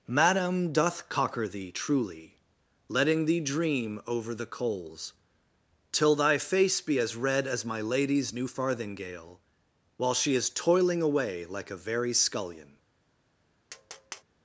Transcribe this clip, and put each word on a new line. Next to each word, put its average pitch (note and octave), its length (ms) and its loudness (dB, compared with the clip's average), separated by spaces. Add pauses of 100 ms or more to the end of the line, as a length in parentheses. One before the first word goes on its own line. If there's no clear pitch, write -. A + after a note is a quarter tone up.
Madam F3+ 640 2
doth D#3+ 360 2
cocker A#2+ 380 0
thee F#2+ 240 -8
truly, F#2 680 -4 (500)
letting D#3 380 2
thee E3 140 2
dream C#3 680 -2
over A#2 260 -4
the A2 140 -6
coals, F#2 680 -6 (800)
till D3+ 240 6
thy D3 240 4
face F#3+ 420 2
be D3 160 0
as A2+ 180 0
red C3+ 300 0
as B2+ 180 -4
my A2+ 180 -4
Lady's C3+ 520 0
new B2 140 -4
farthingale, G2 920 -6 (580)
while B2+ 180 0
she C#3 200 2
is A#2+ 160 0
toiling F3 500 4
away B2 460 0
like F#2+ 240 -8
a F#2+ 60 -6
very A#2 360 -2
scullion." E2 640 -2 (1700)